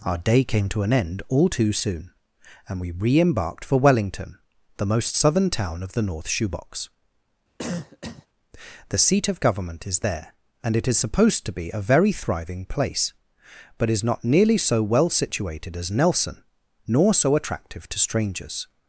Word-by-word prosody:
Our 85 -1 -2
day 115 +10 +3
came 110 -5 -1
to 105 +3 -3
an 105 +5 0
end 100 -7 -1
all 140 +7 +4
too 115 - 0
soon, 90 -4 -4 0.6
and 95 -2 -7
we 90 -1 -7
re 115 - +2
embarked 175 -1 0
for 135 - +2
Wellington, 120 -9 +2 0.4
the 105 - -3
most 110 +2 0
southern 180 +6 +4
town 95 - -5
of 95 0 -11
the 115 - -1
North 90 -6 -6
Shoebox. 100 -7 -4 2.0
The 100 - -2
seat 200 +3 +5
of 200 -4 -3
government 95 - -2
is 95 0 0
there, 85 -8 -5 0.3
and 115 -1 0
it 115 - -2
is 120 -5 +3
supposed 200 - +2
to - - -5
be 85 -1 -9
a 110 - -5
very 150 - +4
thriving 90 - -6
place, - - -2 0.6
but 115 - -1
is 110 -2 0
not 120 -1 -2
nearly 195 - +5
so 115 - +2
well 120 +11 +3
situated 85 - -3
as 85 +2 -5
Nelson 160 - +1 0.5
nor 170 - +4
so 140 -3 +5
attractive 150 - -6
to - - -7
strangers. 100 -1 -1
110 Hz, 170 wpm, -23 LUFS, 95-135 Hz, 2.0 s, seat